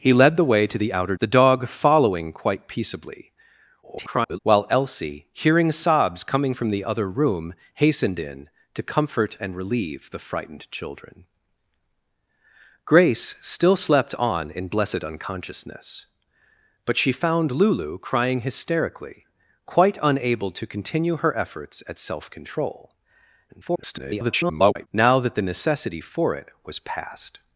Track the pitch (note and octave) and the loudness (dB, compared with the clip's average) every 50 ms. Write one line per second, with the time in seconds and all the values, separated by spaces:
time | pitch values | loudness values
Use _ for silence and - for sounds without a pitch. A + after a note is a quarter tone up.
0 | - C3 B2+ B2 C3 D3+ D#3+ E3+ E3+ C3+ A2 G#2 G#2+ G2+ - - G#2 F#2+ F#2+ F#2 | 6 6 8 8 8 6 6 4 4 4 4 4 4 2 0 -2 -2 0 0 -2
1 | F2+ F#2 F#2+ - - G#2+ A2+ B2+ C3 C3 C3 B2 B2 A#2 - - - D3 D3+ D#3 | -2 -2 -2 -2 0 2 6 6 6 6 6 2 -2 -10 -6 2 4 4 6 6
2 | C3+ G#2+ F#2 E2+ E2 D#2+ D#2+ - - G#2+ G2 G2 _ - - A#2+ G#2+ - - D#2+ | 4 4 2 -2 -6 -8 -10 -4 -2 -2 -2 -2 _ -10 -6 -6 -6 -6 -8 -10
3 | - - - - - _ _ _ _ _ _ _ _ _ _ _ _ - - - | -12 -14 -16 -16 -20 _ _ _ _ _ _ _ _ _ _ _ _ -16 -16 -14
4 | - - - C3 A2+ _ - F#2+ _ G#2+ G#2+ G2+ G2+ - - C3 C#3 C3+ - - | -14 -4 -2 -2 -2 _ -4 -2 _ 4 4 4 4 2 0 0 2 0 -6 -8
5 | - D2+ C#2+ C#2+ _ _ _ - - D#3 D#3+ E3+ E3 E3 D#3 - - F3 D#3 D3+ | -8 -8 -8 -12 _ _ _ -2 0 2 4 4 2 2 0 0 2 2 4 4
6 | A#2+ F#2 F2 F2+ - - - C3+ C#3+ C3+ B2 - B2 A2 G#2 G2+ F#2 G2+ G#2+ A2+ | 2 0 -2 -6 -6 -2 0 0 0 0 -2 -2 -2 -2 -2 -2 -2 -4 -4 -2
7 | G#2 F#2+ F#2 B2 D3+ C3 G2 E2+ D#2+ E2 E2+ _ _ _ _ - D3 D#3 D3 - | -4 -4 -2 0 0 0 0 -2 -6 -8 -12 _ _ _ _ 2 2 2 2 2
8 | - G#2 F#2 F2 D#2 C#2+ C2+ C2+ C#2+ _ _ _ _ _ _ - - - - D3+ | 0 -2 -2 -4 -6 -8 -10 -14 -16 _ _ _ _ _ _ -10 -10 -2 0 0
9 | D3+ D3 - B2 A2 G#2 - - G#2 F#2+ F2+ F#2 F#2+ G2 A#2+ B2 G2 D#2+ C#2+ C2+ | 0 0 0 -2 -2 -2 -4 -8 -8 -8 -6 -8 -4 -2 -2 -2 -2 -4 -6 -12
10 | - - - F2 - - - E2 D#2+ - D#2 D2 - _ - - F2 D2+ C#2+ - | -14 -14 -14 -14 -10 -6 -8 -8 -8 -8 -16 -18 -16 _ -12 -10 -10 -10 -10 -12
11 | - - - - F2 _ _ _ _ _ _ _ _ _ _ _ _ _ _ _ | -16 -20 -20 -20 -20 _ _ _ _ _ _ _ _ _ _ _ _ _ _ _
12 | _ _ _ _ _ _ _ _ _ _ _ _ - _ _ _ _ - C#3+ E3+ | _ _ _ _ _ _ _ _ _ _ _ _ -20 _ _ _ _ 6 6 6
13 | F#3 D3+ A2+ - - - - - - - - - E3+ F3+ G3 F3+ - - D3+ C#3 | 6 6 2 0 -4 -8 -10 -10 -8 -8 -2 2 4 4 4 4 2 2 2 2
14 | A#2+ - - - A#2+ A#2+ F#2+ E2 D2+ D2+ D2+ F2+ F#2 F2+ G#2+ G#2+ G#2 - - F2 | 2 0 -4 -2 -2 0 0 -2 -4 -6 -8 -8 -6 -4 -2 -2 0 0 -2 -6
15 | - D#2 D#2 D#2 - - F#2+ F2+ - - - - - E2+ - - - - - - | -6 -6 -10 -10 -10 -8 -8 -8 -10 -10 -12 -12 -12 -12 -16 -14 -14 -14 -14 -14
16 | - _ _ _ _ _ _ _ _ _ _ _ _ _ _ _ _ - A#2+ - | -16 _ _ _ _ _ _ _ _ _ _ _ _ _ _ _ _ -2 0 2
17 | - C3+ B2 - - E3 E3 E3+ D#3+ C#3+ B2 C#3+ G3 A3 F3 F#2+ D#2+ D2 E2 F#2+ | 2 0 0 0 0 0 2 2 0 0 2 2 2 2 2 0 -2 -6 -8 -10
18 | - - - A#2+ A#2+ B2+ C3 B2 G#2+ B2+ - - - - E3 E3 C3+ E2+ - - | -6 -2 0 0 0 0 -2 -2 -4 -4 -6 -6 -4 -2 -2 -2 -2 -4 -6 -10
19 | - C#2 - _ _ _ _ _ _ _ _ _ _ - - E3+ F3+ G3+ G3+ - | -16 -16 -16 _ _ _ _ _ _ _ _ _ _ 0 4 4 4 4 2 0
20 | - D3 C#3 C#3 B2 B2 A#2+ G#2+ G2+ F#2+ - - A2+ - - G#2 G2 - - D#3+ | 0 0 0 2 0 -2 -2 0 -2 -6 -6 -8 -12 -8 -8 -8 -8 -4 -2 -2
21 | E3 E3+ E3+ D3 - D#3+ C3+ A2+ F#2 - - D#2 D2 - - - - - E2 - | 0 0 -2 0 0 0 0 0 -4 -4 -8 -14 -12 -10 -12 -12 -12 -12 -12 -12
22 | - - F2 D2+ - - - E2 D2 - - D#3 C#3+ G2+ - - - _ _ _ | -10 -8 -10 -10 -10 -14 -18 -16 -16 -8 -6 -4 -4 -4 -6 -10 -20 _ _ _
23 | _ _ _ _ _ _ _ _ _ _ - F2 - - - - - - - - | _ _ _ _ _ _ _ _ _ _ -20 -18 -6 -6 -4 -4 -4 -10 -10 -10
24 | C2+ C#2 G2+ G2+ A#2 A#2+ - - E3+ F3 - D#2 F#2+ G2+ G2+ - - _ - G#2 | -8 -6 -6 -4 -4 -2 -2 0 -2 -2 2 4 4 4 4 2 -10 _ 0 4
25 | A2+ B2 C3 C3 B2 A#2+ - G#2+ G2 F#2 F2 - - D#3+ D3+ - - G#2+ E2+ D#2+ | 4 6 4 4 2 0 -2 -2 -4 -2 -4 -2 -2 -2 -2 -2 -4 -8 -8 -8
26 | - - - D#3+ E3+ A#2+ D2+ C#2+ - - _ _ _ - - - _ - - E2 | -12 -10 -4 -2 -2 -2 -2 -4 -10 -16 _ _ _ -12 -12 -10 _ -8 -10 -10
27 | D#2+ - - - - - - - _ _ _ | -10 -10 -12 -12 -14 -14 -14 -20 _ _ _